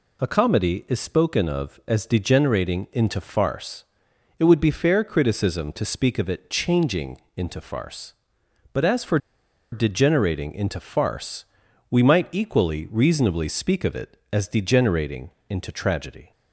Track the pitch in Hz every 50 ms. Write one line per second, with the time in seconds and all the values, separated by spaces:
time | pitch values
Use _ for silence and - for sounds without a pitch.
0 | _ _ _ _ 131 - - 202 233 269 175 107 87 87 87 101 - - 131 -
1 | - - _ 160 165 160 - 113 90 80 69 69 69 69 - - _ - 113 107
2 | - - 120 110 101 - 131 135 147 139 117 98 92 87 87 92 95 _ - 120
3 | 113 101 - 95 - - - 107 101 78 - - - - - - _ _ _ _
4 | _ _ _ _ _ _ _ _ 165 170 170 151 151 156 139 - - 170 180 208
5 | 214 - - 170 139 120 101 - - 92 80 87 76 76 - - 107 - - -
6 | 135 127 - - 95 87 90 - _ _ - - - 180 175 175 170 127 104 85
7 | 71 65 65 - _ _ _ - 92 85 - 80 - - - 62 - - - -
8 | - - _ _ _ _ _ _ _ _ _ _ _ _ _ 135 147 180 240 247
9 | - - 175 147 _ _ _ _ _ _ _ _ _ _ - 107 117 110 90 117
10 | 135 147 165 139 104 87 80 71 73 73 - - 101 98 - 87 - - - 151
11 | 139 80 57 - - - - - - _ _ _ _ _ _ _ _ _ 123 123
12 | 123 131 156 180 - - - 190 220 214 - 107 92 82 78 78 82 - - 110
13 | 127 165 165 151 131 101 80 85 80 76 - - - - 196 - - - - 62
14 | - _ _ _ _ _ - 104 101 - - 113 95 - 127 127 127 110 87 80
15 | 76 69 69 64 67 87 _ _ _ _ 101 90 - - - - - 104 87 73
16 | 69 69 - - - _ _ _ _ _